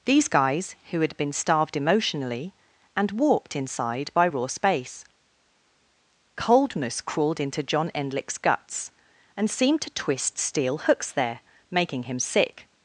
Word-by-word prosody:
These 285 Hz, +4 st, +6 dB
guys 140 Hz, +7 st, +2 dB
who 170 Hz, -3 st, -2 dB
had 155 Hz, -, 0 dB
been 145 Hz, -1 st, -2 dB
starved 155 Hz, 0 st, +1 dB
emotionally, 150 Hz, -, 0 dB, 0.4 s
and 200 Hz, +1 st, +1 dB
warped 255 Hz, -, +2 dB
inside 135 Hz, -1 st, -4 dB
by 175 Hz, +1 st, +6 dB
raw 130 Hz, -8 st, -1 dB
space. 135 Hz, -5 st, -1 dB, 1.3 s
Coldness 225 Hz, -, +3 dB
crawled 155 Hz, 0 st, -1 dB
into 145 Hz, +1 st, -3 dB
John 155 Hz, +4 st, 0 dB
Endlich's 140 Hz, -2 st, -4 dB
guts, -, -, -1 dB, 0.4 s
and 215 Hz, +2 st, 0 dB
seemed 280 Hz, +7 st, +3 dB
to 300 Hz, -, -4 dB
twist 145 Hz, -, -2 dB
steel 145 Hz, -1 st, 0 dB
hooks -, -, +2 dB
there, 120 Hz, 0 st, -2 dB, 0.3 s
making 170 Hz, -8 st, 0 dB
him 125 Hz, 0 st, -6 dB
sick. 475 Hz, -, +1 dB
155 Hz, 135 wpm, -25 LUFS, 135-200 Hz, 1.3 s, These